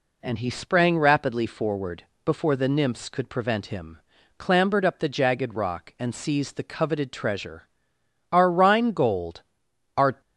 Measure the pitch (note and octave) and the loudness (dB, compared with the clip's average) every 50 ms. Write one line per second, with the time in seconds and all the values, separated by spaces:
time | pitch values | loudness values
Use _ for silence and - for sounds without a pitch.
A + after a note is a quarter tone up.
0 | _ _ _ _ - C3+ A#2+ G#2 A#2+ B2 - - - _ - F3+ E3+ F3 E3+ E3 | _ _ _ _ -8 -6 -6 -4 -4 -6 -6 -8 -6 _ 4 4 4 4 4 4
1 | D3 C#3+ D3 D3+ - C3+ A2+ A#2+ A#2 A2 - - A#2 G#2+ G#2 G2 G2 F2+ F2 F2+ | 6 6 6 4 2 -2 -2 -2 -4 -4 -4 -4 -2 -2 -2 -2 -4 -8 -8 -10
2 | - _ _ _ _ D#3+ D3+ - - D#3+ C#3 B2+ C3+ C3 C#3 D3+ D3 B2+ A2+ - | -14 _ _ _ _ -4 -2 0 0 0 0 2 0 0 2 0 0 0 -2 -6
3 | - - - - A#2+ _ - C3 G#2+ B2 A2+ G#2 G2+ - A2 F#2 E2 D#2+ E2 - | -12 -10 -8 -8 -8 _ -6 -6 -4 -2 -4 -4 -4 -8 -10 -10 -10 -14 -18 -20
4 | _ _ _ _ _ _ _ _ - - F#3 F3+ F#3+ G3+ G3+ G3+ F#3 F3 - _ | _ _ _ _ _ _ _ _ -2 2 2 4 4 2 2 2 0 0 0 _
5 | - D3+ B2+ - C3+ B2+ B2+ B2 C#3 A#2+ G2 A2 G#2 F2+ F2 E2 _ - _ _ | -6 -4 0 0 2 2 2 0 -4 -6 -4 -4 -4 -4 -4 -8 _ -20 _ _
6 | B2 B2 A#2 - - D#3+ D3 C#3+ C#3 - - - C3+ - - - E3 C#3+ D#3+ D3 | -6 -6 -6 -6 -4 -2 -2 -2 -2 -4 -6 -10 -10 -10 -4 -4 -2 -2 -2 -4
7 | C#3+ B2+ - - - A2+ G2+ F#2 - F2 D#2+ F#2+ _ _ _ _ _ _ _ _ | -4 -6 -8 -6 -4 -4 -4 -4 -8 -12 -14 -16 _ _ _ _ _ _ _ _
8 | _ _ _ _ _ _ - F3+ F#3 F3+ E3+ F3 F#3 G3 G#3 A3+ A#3+ A#3 F#3+ - | _ _ _ _ _ _ 2 4 4 4 4 4 4 6 4 4 2 -2 0 2
9 | C#3+ A#2 G2+ F2+ F2 E2+ E2+ - _ _ _ _ _ _ _ _ _ _ _ - | 0 0 0 -2 -6 -8 -12 -16 _ _ _ _ _ _ _ _ _ _ _ 2
10 | C#3 C3+ - _ _ _ _ | 2 2 0 _ _ _ _